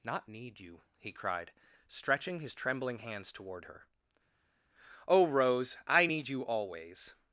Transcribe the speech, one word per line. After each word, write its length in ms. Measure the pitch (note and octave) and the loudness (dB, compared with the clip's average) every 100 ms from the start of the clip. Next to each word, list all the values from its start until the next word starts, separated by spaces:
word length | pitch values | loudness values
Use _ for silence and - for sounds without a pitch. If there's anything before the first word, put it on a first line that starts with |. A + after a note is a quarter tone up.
"Not 280 | A2+ C#3+ - | -4 -6 -8
need 320 | A2 B2 G#2 | -14 -14 -14
you," 220 | F#2 E2+ _ _ | -18 -18 _ _
he 120 | G#2+ | -14
cried, 420 | - G2+ F2 E2+ _ _ _ _ | -6 -4 -4 -6 _ _ _ _
stretching 520 | - - C#3 - F3 | -8 0 0 0 -6
his 120 | C#3+ | -8
trembling 460 | - B2+ C3 B2+ A#2 | -4 -2 -2 -2 -4
hands 340 | A2+ G#2 F#2+ | -8 -8 -10
toward 320 | - F#2+ F2+ | -12 -12 -12
her. 220 | E2+ - _ _ _ _ _ _ _ _ _ _ - - - | -14 -20 _ _ _ _ _ _ _ _ _ _ -20 -16 4
"Oh, 180 | F#3 E3+ | 6 8
Rose, 500 | C#3 B2+ B2 B2+ - - | 6 6 4 0 -6 4
I 180 | D#3 | 4
need 240 | F3 D#3+ C3 | 6 0 -2
you 140 | C3+ | -4
always!" 720 | A#2+ A2+ G2 E2+ E2 F#2 - - _ | -2 -2 -2 -8 -12 -14 -16 -18 _